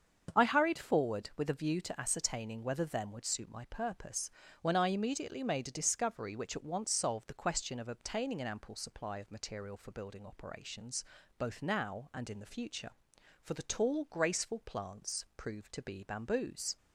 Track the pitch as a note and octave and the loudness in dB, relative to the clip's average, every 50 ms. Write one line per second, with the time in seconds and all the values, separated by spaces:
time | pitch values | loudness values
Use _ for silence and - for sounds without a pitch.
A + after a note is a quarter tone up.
0 | _ _ _ _ _ - - G#3+ A#3+ A#3 C4+ D4 D4+ E4 E4 - - - A3+ D#3 | _ _ _ _ _ 4 8 8 8 10 8 6 8 6 4 0 2 6 6 6
1 | C3+ A#2+ G#2+ G#2 G#2 - - - D3 D3 C#3+ C#3 D#3 D3+ D#3 F3 - - - - | 6 6 2 -2 -2 -6 -2 0 2 2 2 2 2 2 2 2 0 -4 -6 -2
2 | B2 - - E3 - - - A#2 A2+ A2 A2+ A2+ A2+ B2+ C3+ D3+ E3+ D3+ - A#2 | 0 0 0 2 2 0 0 0 -4 -4 -4 -2 0 0 2 2 0 0 0 -2
3 | G#2+ G#2 G#2 A#2 - - - - A2 - - A2+ A#2+ - - - A3+ A#3 F#3+ - | -2 -2 -6 -6 -2 -2 -2 -2 -4 -8 -8 -10 -8 -8 -4 -2 -2 -2 -4 -6
4 | - - - - - - - - - - - - - E3 F3 F#3 F3+ F#3 F#3+ G3+ | -10 -6 -4 -4 -4 -4 -8 -16 -20 -20 -18 -2 2 4 6 6 6 6 4 4
5 | G#3+ A#3+ C#4 - D4 - - C4 C4 A#3 D#3 C3+ B2+ - - D#3 D3+ - - - | 2 2 0 0 -2 -4 -4 -2 2 2 2 2 0 -2 -4 2 2 2 4 4
6 | A#3+ A3+ - - A2+ G2+ G#2 A2+ A#2 - - - - D3+ E3+ G3 A3 - - - | 2 0 0 -2 -4 -4 -2 -2 -4 -2 -4 -6 -4 -2 -2 -2 0 2 2 2
7 | - C#3 A2+ A2 - - - - - F3 E3 - - - C3 B2 A#2 A#2+ A#2+ - | 4 2 2 0 -4 -8 -12 0 0 2 2 2 -2 0 -4 -4 -4 -4 -6 -6
8 | - - - A3 B3 C4+ B3 D3+ B2+ A2+ G#2+ G#2 - - A2 - - - _ - | -6 -2 -2 0 0 0 0 0 0 -2 -2 -4 -6 -10 -8 -8 -8 -8 _ -6
9 | A#2 G#2 G2+ G2+ G2+ - G#2 - - - A2+ G#2 G2+ G2+ G2+ - - - G2 A2+ | -4 -4 -4 -4 -6 -8 -8 -8 -6 -6 -4 -6 -4 -6 -8 -8 -10 -10 -8 -6
10 | G2+ G2 - G2 G2+ G2 - - - F#2+ - - - - - G2+ G#2+ A#2+ B2+ - | -6 -6 -8 -10 -12 -12 -14 -10 -10 -10 -10 -8 -10 -10 -10 -10 -8 -4 -4 -4
11 | - - - - - _ _ _ B2+ A#2 - - C#3+ E3 G#3+ G3+ B2+ G#2 F#2+ G#2+ | -4 -6 -18 -20 -20 _ _ _ -2 -2 -2 -2 0 0 2 2 0 -2 -4 -8
12 | C#3 D3 - C3 A#2+ A2+ - G2+ G#3 - - A#3+ A#3+ - - - - - - _ | -8 -8 -6 -6 -6 -4 -6 -8 -8 -10 -8 -8 -6 -6 -6 -8 -8 -10 -12 _
13 | _ _ _ - - - - _ _ - E3 - - - - - A3 B3+ C#4+ D#4 | _ _ _ -20 -20 -20 -20 _ _ -6 -6 -6 -2 -4 2 4 4 4 4 2
14 | D4 _ - E3 D#3+ E3 F3+ - - - A3+ A3 _ - - A2+ G2+ F#2+ G2 G#2+ | -2 _ 2 2 4 4 4 0 -2 -2 -4 -6 _ -4 -4 -4 -4 -4 -8 -8
15 | - - - - - _ _ - - A#2 G#2+ G#2+ G#2 - - - - - G2 F#2+ | -6 -6 -6 -6 -6 _ _ -6 -6 -4 -4 -4 -8 -8 -10 -8 -6 -6 -8 -8
16 | G2 - G#2 G#2+ A2+ - A3 C4 A3+ - - - - - - _ _ _ | -6 -6 -4 -4 0 0 0 0 0 -2 -6 -4 -4 -4 -4 _ _ _